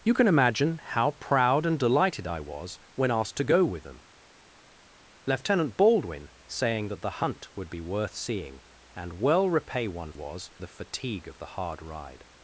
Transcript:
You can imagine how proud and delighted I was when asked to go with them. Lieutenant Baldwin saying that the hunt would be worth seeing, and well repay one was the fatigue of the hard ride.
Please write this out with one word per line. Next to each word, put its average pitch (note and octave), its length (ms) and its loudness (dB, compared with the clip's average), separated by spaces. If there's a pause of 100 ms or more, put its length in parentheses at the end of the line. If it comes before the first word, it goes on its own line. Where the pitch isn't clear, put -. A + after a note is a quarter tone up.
You A#3+ 120 4
can A#3+ 120 6
imagine D3+ 560 4
how A#2+ 280 0
proud C3+ 520 2
and E3 140 0
delighted C#3 500 2
I E2 140 -4
was D2 380 -10 (160)
when C3 160 2
asked A2 240 -2
to C#3+ 80 0
go E3+ 220 4
with E2+ 200 -6
them. C2 200 -16 (1200)
Lieutenant D3 500 0
Baldwin A2 540 2 (160)
saying A2+ 400 -2
that G2 140 -6
the - 180 -6
hunt - 380 -4
would F#2 120 -8
be E2+ 120 -8
worth G2+ 340 -4
seeing, D#2 460 -6 (340)
and F2 240 -10
well E3+ 320 2
repay B2+ 380 -2
one E2+ 240 -8
was D2+ 460 -10
the F#2 100 -10
fatigue G2+ 580 -8
of - 120 -16
the - 200 -10
hard E2 240 -6
ride. D2+ 420 -14 (200)